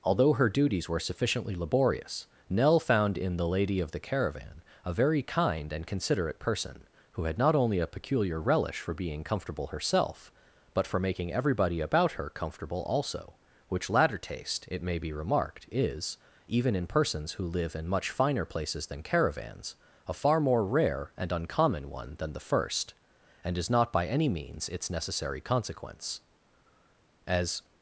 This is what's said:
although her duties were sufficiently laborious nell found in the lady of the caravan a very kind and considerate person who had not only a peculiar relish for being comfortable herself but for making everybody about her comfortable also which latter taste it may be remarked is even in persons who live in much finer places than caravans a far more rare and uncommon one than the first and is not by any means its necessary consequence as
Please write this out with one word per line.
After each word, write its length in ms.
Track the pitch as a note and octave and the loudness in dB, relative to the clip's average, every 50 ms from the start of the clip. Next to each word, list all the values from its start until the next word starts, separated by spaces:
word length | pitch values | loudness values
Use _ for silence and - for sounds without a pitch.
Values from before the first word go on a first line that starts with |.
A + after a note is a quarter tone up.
| - | 2
although 300 | - G2 G2+ C3 D3+ C#3+ | 2 4 6 6 6 6
her 160 | A2 C3+ A2 | 6 4 4
duties 400 | G2 C#3 C#3+ C#3 G#2+ F2 D#2 - | 4 4 4 4 2 0 0 0
were 100 | E2 E2 | -2 -2
sufficiently 560 | - - F2+ - B2 A#2 - A#2+ F#2+ G#2+ G2 | -2 -4 -2 0 0 0 0 -2 -2 -4 -4
laborious 720 | F2 E2+ D#2 - C3 C3+ A#2 D#2 A1+ - - - - - _ _ _ _ _ | -4 -2 0 2 4 4 4 2 0 -6 -10 -12 -12 -12 _ _ _ _ _
nell 300 | F#2 G#2 C3 D3+ E3 D#3+ | 0 4 6 6 6 4
found 380 | - - B2 G#2+ G#2+ G2+ F#2+ | 4 4 4 4 4 2 2
in 200 | - F2+ F#2 F2+ | 0 -2 -2 0
the 100 | E2+ F2 | 0 0
lady 320 | E2+ F2+ F#2+ G2+ F#2+ G2+ F#2 | 2 2 2 2 2 2 0
of 120 | F2 D#2 | 0 -2
the 80 | - F2 | -4 -8
caravan 640 | - - C#3 C#3 B2 E2 D2 - A1+ A1+ G#1+ D2+ - - - - - | -6 -4 -2 0 0 -2 -2 -4 -12 -12 -14 -16 -20 -20 -20 -8 -6
a 100 | F#2 F2 | -2 2
very 280 | G#2 B2+ D3+ D#3+ D3 | 2 4 4 4 2
kind 500 | B2+ - - E3+ F3 B2+ E2 D#2+ D2+ D#2 | 0 0 0 2 2 2 0 -2 -4 -4
and 140 | D#2 D#2+ D#2+ | -6 -6 -4
considerate 540 | - G2+ F#2 - - - F#2+ E2+ D#2 - _ | -4 -4 -4 0 0 0 0 0 -2 -4 _
person 480 | - A#2 A2 - - C2 - - - _ _ - _ _ _ | -2 -2 -2 -2 -4 -8 -10 -16 -20 _ _ -20 _ _ _
who 120 | - E2 | -4 -2
had 120 | D#2+ D#2 | -2 0
not 180 | E2+ B2+ D3+ D#3+ | 4 4 4 6
only 240 | C#3+ B2+ A#2 G#2 F2+ | 4 4 4 4 2
a 80 | E2 | 0
peculiar 540 | - - - - - C3+ B2 G#2 F#2 D#2+ D#2+ | -2 -4 -12 -4 0 2 2 2 2 0 -2
relish 380 | D#2+ A#2 D3+ D#3 G2 - - - | 0 2 2 2 0 -2 -4 -6
for 140 | - - E2 | -6 -6 -4
being 300 | D#2+ F#2 E2 D2+ D2+ D#2 | -2 -2 -4 -4 -4 -2
comfortable 440 | - A2 G2 - - D#2 D#2 C#2+ | -2 -4 -4 -2 -6 -6 -6 -6
herself 640 | - - D#2 - - - F#3+ - - - - - - _ _ _ - _ _ _ - _ | -6 -6 -4 -2 2 2 2 2 0 -4 -12 -18 -20 _ _ _ -20 _ _ _ -2 _
but 140 | G2 F#2 | 0 0
for 120 | - - F#2 | 2 0 2
making 320 | F#2 F#2+ F2+ - F2 F2 | 2 2 0 0 -2 -2
everybody 500 | D2+ B2 C3 D3 C3 G2+ F#2+ F2 E2+ E2 | -2 0 2 2 4 4 2 2 2 0
about 320 | D#2 - - E3 F3+ E3 - | 0 2 4 4 4 2 0
her 160 | - D2 D2 | -4 -8 -8
comfortable 520 | - - - D#2+ - - E2 D2+ F2 F2+ - | -6 -4 -6 -6 -4 -8 -8 -6 -4 -4 -2
also 520 | - A2 C#3+ C#3+ - - - - - - _ _ _ _ _ _ | 0 0 0 0 -2 -6 -8 -10 -12 -18 _ _ _ _ _ _
which 220 | _ F#2 F#2 - - | _ -4 -2 -2 2
latter 280 | G2 B2 D3+ D3 A2+ | 4 4 4 4 2
taste 480 | F#2 - - - - - - - - - - | -4 -8 -8 -8 -8 -6 -6 -8 -8 -6 -6
it 120 | - F2+ | -6 -4
may 160 | F2 F2+ F2 | -2 -2 -2
be 160 | E2+ D#2+ D#2 D2+ | -2 -2 -4 -4
remarked 540 | D2 D#2 F#2 C#3+ C#3+ - - - - - - | -4 -2 0 0 0 0 -2 -6 -16 -16 -6
is 460 | - B2+ B2+ D#2 B1 - - - - _ - - _ _ _ | -2 0 0 0 -2 -4 -8 -8 -10 _ -18 -20 _ _ _
even 300 | - A2+ A#2+ A#2+ C3 G#2 | -2 0 2 2 2 0
in 100 | F2+ F2 | 0 -2
persons 460 | - - D3+ D3+ - - D#2+ D#2 D#2 - | 0 2 2 2 2 -2 -6 -6 -8 -6
who 120 | - F#2 | -4 -4
live 300 | E2+ E2+ F2+ E2+ - - | -2 0 0 0 0 -4
in 140 | D#2+ D#2+ E2+ | -6 -2 0
much 200 | G2 F#2 - - | 0 0 0 -4
finer 360 | - - C3 D3 C#3+ A2 D#2+ | 0 0 2 2 2 0 -2
places 420 | - - D#2+ D2+ - - D2+ - | -2 -4 -4 -4 -4 -6 -8 -8
than 160 | - C#2+ C#2+ D2 | -8 -10 -12 -6
caravans 720 | - - E3+ D#3 F2+ C#2+ B1 A1 A1 G1+ G1+ - - - _ _ _ _ _ _ | 0 2 2 2 2 0 -4 -10 -10 -12 -12 -14 -14 -14 _ _ _ _ _ _
a 60 | - - | -8 -8
far 260 | - - C#3+ D#3 D#3+ | 0 2 2 4 4
more 260 | D3+ C3+ B2+ A#2 G2+ | 4 4 4 2 2
rare 460 | F#2+ A#2 D3+ D#3 F#2 C2+ C#2 D2 - _ | 2 2 2 2 2 0 -2 -6 -8 _
and 160 | - F#2 F2 F2+ | -6 -2 -2 -2
uncommon 560 | E2+ E2+ - - - D#3+ D#3 G2 D2+ C#2 C#2 | -2 -2 -2 2 2 2 2 2 -2 -6 -8
one 260 | C#2 C2 A#1 A#1+ - - | -8 -10 -10 -10 -8 -6
than 140 | D#2+ D#2 C#2+ | -6 -6 -6
the 60 | - | -10
first 540 | - - D3 A2+ C2 - - - - - - _ _ _ _ _ _ _ _ _ - | -2 0 0 0 2 0 -4 -6 -6 -6 -12 _ _ _ _ _ _ _ _ _ -4
and 140 | F2 F2 | -2 -2
is 120 | F2+ E2 - | -2 0 2
not 220 | B2 A#2+ A#2 - | 4 4 4 4
by 140 | - F2 F2 | 2 0 0
any 220 | D#2 G2 D3 D#3+ | 2 0 2 2
means 420 | C#3 F#2+ D#2 C#2 C2+ D2 D#2 - - | 2 0 -2 -4 -8 -10 -10 -8 -6
its 220 | F2+ F2+ - - | -6 -6 -4 -4
necessary 480 | F2+ E2 - - - - - C#2+ C#2 C2 | -4 -4 -4 -4 -4 -4 -4 -4 -6 -6
consequence 800 | - - B2 B2 - - G2 - - - - - - - - - _ _ _ _ _ _ _ _ _ _ _ _ _ _ _ _ _ _ _ _ _ | -2 0 0 0 0 -4 -10 -10 -12 -14 -12 -12 -10 -10 -10 -10 _ _ _ _ _ _ _ _ _ _ _ _ _ _ _ _ _ _ _ _ _
as 380 | - F2+ F2+ F2+ E2+ - - _ _ _ _ | 0 0 2 2 0 -4 -8 _ _ _ _